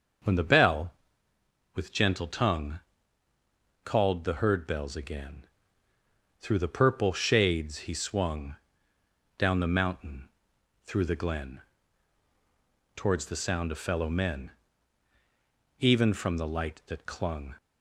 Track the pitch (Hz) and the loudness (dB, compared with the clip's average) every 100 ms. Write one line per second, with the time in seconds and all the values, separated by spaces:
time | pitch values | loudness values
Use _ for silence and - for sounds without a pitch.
0 | _ _ - 90 85 151 110 76 85 _ | _ _ 0 2 6 6 6 4 -6 _
1 | _ _ _ _ _ _ _ - - - | _ _ _ _ _ _ _ -10 -8 0
2 | 101 90 82 - 117 82 73 80 _ _ | 0 2 -6 0 2 2 -4 -10 _ _
3 | _ _ _ _ _ _ _ _ - 113 | _ _ _ _ _ _ _ _ -2 2
4 | 98 90 82 78 107 95 80 76 71 78 | 2 2 -4 0 0 0 -2 -6 -4 -8
5 | 73 73 69 71 - _ _ _ _ _ | -8 -10 -10 -16 -20 _ _ _ _ _
6 | _ _ _ _ - 104 85 - 131 - | _ _ _ _ -2 0 0 4 4 4
7 | 101 90 - 117 98 82 76 73 - 85 | -2 0 2 4 4 2 -4 -10 -8 -8
8 | - 101 87 78 71 73 _ _ _ _ | -4 -2 -2 -2 -8 -14 _ _ _ _
9 | _ _ _ - 95 92 85 92 92 92 | _ _ _ -2 0 2 2 2 0 -4
10 | 80 69 67 _ _ _ _ _ - 104 | -12 -14 -18 _ _ _ _ _ -4 -2
11 | 85 82 85 78 67 65 _ _ _ _ | 0 -2 -2 -4 -8 -16 _ _ _ _
12 | _ _ _ _ _ _ _ _ _ - | _ _ _ _ _ _ _ _ _ -4
13 | 104 90 - 85 - 87 85 76 - 85 | 0 0 -2 -6 -4 -2 -4 -4 -4 -2
14 | 80 85 92 69 65 _ _ _ _ _ | -2 0 -2 -4 -12 _ _ _ _ _
15 | _ _ _ _ _ _ _ _ 127 120 | _ _ _ _ _ _ _ _ 4 6
16 | 113 95 95 82 78 80 80 - _ 78 | 4 2 -2 -2 -2 -4 -6 -8 _ -12
17 | - - 85 78 69 67 _ _ | -10 -6 -4 -4 -10 -16 _ _